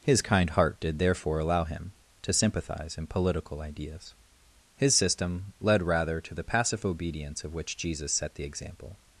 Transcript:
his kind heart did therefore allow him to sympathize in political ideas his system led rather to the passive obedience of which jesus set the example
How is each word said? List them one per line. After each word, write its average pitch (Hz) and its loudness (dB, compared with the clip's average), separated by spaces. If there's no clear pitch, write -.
his 131 6
kind 92 4
heart 78 4
did 78 -2
therefore 87 2
allow 85 2
him 85 -8
to 98 -2
sympathize - 0
in 78 -6
political 82 -2
ideas 76 -10
his 135 4
system 90 0
led 104 4
rather 82 2
to - -14
the 78 -6
passive 117 0
obedience 80 -4
of 76 -8
which 80 -6
jesus 73 -4
set - -2
the 76 -8
example - -12